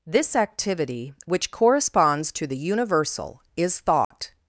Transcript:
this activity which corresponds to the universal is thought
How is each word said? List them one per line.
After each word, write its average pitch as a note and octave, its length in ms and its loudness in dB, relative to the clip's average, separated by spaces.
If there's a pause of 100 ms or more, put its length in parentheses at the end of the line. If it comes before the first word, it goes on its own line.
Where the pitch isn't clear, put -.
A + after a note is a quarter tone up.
this A3 280 0
activity D3+ 760 -2 (120)
which F3+ 260 -2
corresponds F#3+ 800 2
to D#3 140 -6
the C3+ 80 -6
universal E3 880 -2 (160)
is F3+ 240 -2
thought - 500 0 (180)